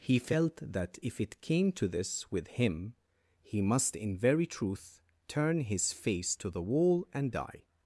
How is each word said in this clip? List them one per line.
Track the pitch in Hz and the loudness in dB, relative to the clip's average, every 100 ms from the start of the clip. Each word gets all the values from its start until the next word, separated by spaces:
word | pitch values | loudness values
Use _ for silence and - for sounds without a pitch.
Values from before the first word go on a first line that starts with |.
He | - 127 | 4 2
felt | - 160 165 - 151 | 4 2 2 -2 -6
that | 98 90 - | -4 -4 -4
if | 120 - | -6 -4
it | 104 - | -6 -6
came | - 160 190 | 0 2 2
to | 180 98 | 2 0
this | 85 95 - - | 0 -4 -6 -4
with | 92 76 | -4 -4
him | - 120 80 101 - _ _ _ _ | 0 0 0 -8 -12 _ _ _ _
he | - 101 | -4 0
must | 98 123 - - | 4 2 0 -2
in | 107 92 | -4 2
very | 120 156 170 | 4 4 0
truth | - 101 98 - - _ _ - | -2 -2 -2 -8 -20 _ _ -6
turn | 147 151 165 | 0 2 0
his | 113 98 - | 0 0 -2
face | - - 90 90 - | -2 -2 0 -2 -4
to | 98 | -4
the | 90 | -4
wall | 87 143 175 175 - | 0 4 4 4 0
and | 139 139 | -4 -2
die. | - - - _ _ | -2 -6 -12 _ _